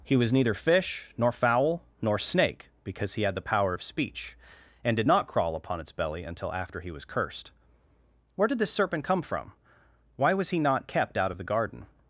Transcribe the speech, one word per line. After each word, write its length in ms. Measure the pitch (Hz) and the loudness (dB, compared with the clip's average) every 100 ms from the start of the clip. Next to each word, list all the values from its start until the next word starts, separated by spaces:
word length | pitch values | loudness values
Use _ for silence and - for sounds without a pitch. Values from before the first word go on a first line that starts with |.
He 120 | - | 2
was 180 | 135 117 | 2 4
neither 200 | 131 120 | 4 4
fish 600 | 101 - 180 180 - - - | 2 2 2 2 -8 -10 0
nor 140 | 120 | 0
fowl, 520 | - 120 120 147 170 - _ | 2 2 4 2 0 -8 _
nor 160 | 110 104 | 0 0
snake, 520 | - 180 147 65 - _ | 2 2 2 0 -18 _
because 300 | - - 104 | -12 -6 -4
he 80 | - | 0
had 140 | 101 | 0
the 60 | 92 | -2
power 320 | - 107 98 | 0 2 2
of 120 | 90 | 0
speech, 520 | - - 131 - - - - - - _ | -4 -4 -6 -6 -14 -16 -20 -20 -20 _
and 120 | 120 113 | 0 2
did 120 | |
not 220 | 120 185 - | 4 2 2
crawl 280 | 117 82 | 0 0
upon 240 | 80 - 87 | -2 -6 -8
its 120 | 78 | -8
belly 320 | - 80 80 | -4 -4 -4
until 300 | 82 85 92 | -8 -8 -6
after 280 | 87 90 82 | -6 -8 -10
he 100 | 85 | -10
was 140 | 76 | -12
cursed. 460 | - - 85 - - _ _ _ _ _ _ _ _ | -6 -4 -4 -6 -14 _ _ _ _ _ _ _ _
Where 120 | - 220 | -2 0
did 120 | 247 | 2
this 120 | 202 | 0
serpent 320 | - 185 165 | 2 0 -2
come 180 | 139 185 | -2 -2
from? 320 | - 78 - - _ _ _ _ _ | -2 -6 -6 -20 _ _ _ _ _
Why 180 | - 143 | 0 2
was 160 | 190 185 | 2 0
he 100 | 170 | 2
not 280 | 147 135 - | 2 0 0
kept 300 | 170 107 104 | -2 0 0
out 140 | 95 | -2
of 80 | 90 | -2
the 60 | |
garden? 420 | 92 107 110 - - _ | 0 0 0 -6 -18 _